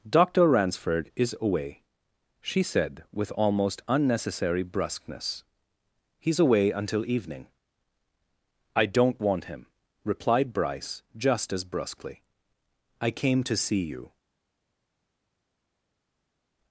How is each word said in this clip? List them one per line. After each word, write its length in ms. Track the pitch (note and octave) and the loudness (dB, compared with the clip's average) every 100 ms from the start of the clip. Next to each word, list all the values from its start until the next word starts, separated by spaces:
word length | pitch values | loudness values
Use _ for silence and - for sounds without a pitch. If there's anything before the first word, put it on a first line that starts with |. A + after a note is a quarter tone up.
| A2 | 4
"Doctor 400 | D#3 F3 - E3+ | 4 4 4 6
Ransford 640 | A#2+ F#2+ - - E2 D#2+ | 6 4 -2 -2 -2 -2
is 200 | - A#2+ - | -2 -2 0
away," 440 | G#2+ F2 C#2+ - _ _ _ _ _ _ | -2 0 -4 -12 _ _ _ _ _ _
she 220 | - F#3+ | -4 -2
said 400 | F3+ G2 D2+ C#2 - | 0 0 -2 -6 -10
with 200 | G2+ G#2 | -6 -6
almost 500 | - G#2+ G2+ G2 - - | 0 0 2 -2 -4 -2
unnecessary 760 | C3+ C#3 A2+ - - F2+ F2+ | 0 2 0 -4 -4 -2 0
brusqueness. 800 | F#2 F#2+ D#2+ - - C2 - - _ _ _ _ _ _ _ _ | -2 -4 -4 -6 -12 -10 -10 -10 _ _ _ _ _ _ _ _
"He's 200 | D#3+ D#3+ | -2 4
away 320 | D#3 A2 G2+ | 6 6 4
until 340 | F#2 G#2 G#2+ | 0 -4 -4
evening." 440 | A2+ B2 F2 C2+ - _ _ _ _ _ _ _ _ _ _ _ _ | -2 -4 -4 -14 -16 _ _ _ _ _ _ _ _ _ _ _ _
"I 120 | A2+ G#2+ | 0 2
don't 320 | B2 B2 B2 | 4 2 2
want 260 | G#2 F#2 | -2 -2
him," 220 | - C2+ - _ _ _ | -4 -14 -16 _ _ _
replied 500 | G#2+ G2 - A#2+ C3+ | -6 -2 2 2 2
Bryce 500 | G#2 D2+ C#2 - - _ | -2 -2 -4 -10 -14 _
just 380 | A2+ C3 A#2 - | -2 0 0 -2
as 100 | F#2+ | -6
brusquely. 600 | F2+ E2+ C#2+ - C2+ B1 _ _ _ _ _ _ _ _ | -6 -8 -8 -10 -14 -14 _ _ _ _ _ _ _ _
"I 120 | A#2 | -4
came 320 | A2+ C#3 C3 | -2 0 0
to 120 | B2 | 0
see 300 | G#2+ - G2+ | -2 0 -2
you." 260 | E2 B1+ A#1+ _ _ _ _ _ _ _ _ _ _ _ _ _ _ _ _ _ _ _ _ _ _ _ _ _ _ | -2 -8 -14 _ _ _ _ _ _ _ _ _ _ _ _ _ _ _ _ _ _ _ _ _ _ _ _ _ _